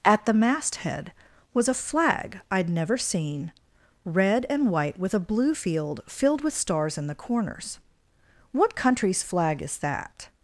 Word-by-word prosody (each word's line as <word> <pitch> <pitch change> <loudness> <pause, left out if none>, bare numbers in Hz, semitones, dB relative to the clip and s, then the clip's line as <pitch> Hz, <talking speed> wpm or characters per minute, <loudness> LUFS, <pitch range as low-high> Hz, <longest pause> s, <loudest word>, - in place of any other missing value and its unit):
"At 210 +2 +6
the 225 - +4
masthead 245 +8 +1 0.4
was 240 -1 +3
a 260 - +4
flag 305 -8 0
I'd 185 -3 +1
never 170 +8 0
seen, 155 - -2 0.5
red 190 +7 +2
and 285 -5 +2
white 150 0 -1
with 190 +2 -3
a 215 - +3
blue 230 - +1
field 160 - -2
filled 280 +2 +1
with 310 -1 -1
stars 155 - 0
in 145 - -5
the 150 - -5
corners. 235 - -4 0.7
What 420 - +3
country's 230 - +2
flag 160 -5 0
is 140 - -5
that?" 145 -1 -6
200 Hz, 155 wpm, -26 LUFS, 165-255 Hz, 0.7 s, At